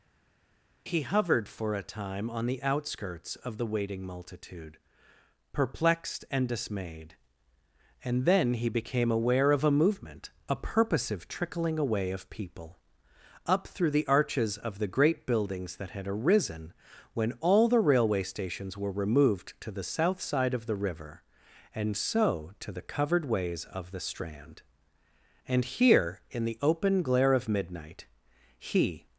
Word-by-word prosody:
He 170 -3 0
hovered 160 - +2
for 110 -1 -3
a 100 - -3
time 100 +2 -6
on 115 0 -3
the 125 +1 -3
outskirts 135 - -3
of 120 -4 -9
the 120 - -2
waiting 100 -3 -4
multitude, 90 -2 -12 0.7
perplexed 165 0 0
and 130 -2 +1
dismayed, 95 -9 -6 0.9
and 125 +1 0
then 180 -10 +5
he 120 0 -1
became 120 +1 0
aware 125 +5 +4
of 145 +1 +3
a 150 - +6
movement, 180 +8 +1 0.2
a - - +1
purposive 150 - 0
trickling 165 -2 -3
away 110 -11 0
of 95 0 -8
people, 85 -4 -11 0.7
up 185 +2 +2
through 170 -6 -1
the 150 +1 +2
arches 130 -7 +2
of 110 -3 -6
the 105 0 -1
great 145 - +3
buildings 95 -7 -2
that 95 -3 -8
had 100 -1 -8
arisen 100 - +1 0.4
when 115 +1 0
all 200 +7 +6
the 235 -1 +5
railway 115 - +4
stations 95 +1 -6
were 100 -1 -3
removed 105 0 +2
to 110 - -8
the 95 -1 -7
south 175 - 0
side 130 -2 0
of 115 -2 -3
the 110 -3 -1
river, 80 -6 -6 0.5
and 105 -1 -2
so 105 - +1
to - - -8
the 90 -2 -9
covered 150 +3 0
ways 90 - -2
of 90 -1 -8
the 95 -2 -8
Strand. 75 0 -8 0.9
And 125 -1 +2
here, 125 - +5
in 115 -1 -3
the 115 -1 -3
open 185 +6 +3
glare 130 -2 +4
of 125 -3 +1
midnight, 85 -6 -4 0.5
he - - 0
115 Hz, 150 wpm, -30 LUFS, 95-145 Hz, 0.9 s, a